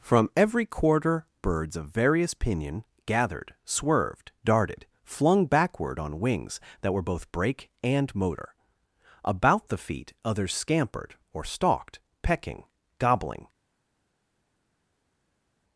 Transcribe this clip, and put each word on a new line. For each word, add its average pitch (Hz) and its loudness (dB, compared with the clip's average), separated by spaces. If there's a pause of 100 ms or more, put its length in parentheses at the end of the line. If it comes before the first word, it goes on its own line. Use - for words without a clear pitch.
From 113 4
every 220 2
quarter 156 0 (160)
birds 80 -2
of 80 -6
various 143 0
pinion 82 -2 (220)
gathered, 107 -2 (100)
swerved, - -2 (120)
darted, 110 0 (160)
flung 175 2
backward 131 -2
on 76 -6
wings 95 -2 (220)
that 98 0
were 95 0
both 85 -4
brake 92 -4 (140)
and 135 0
motor. 92 -2 (680)
About 123 2
the 101 -4
feet - -10 (120)
others 104 -2
scampered - -2 (180)
or 80 -8
stalked, - -2 (240)
pecking, - -2 (320)
gobbling. 92 0 (2250)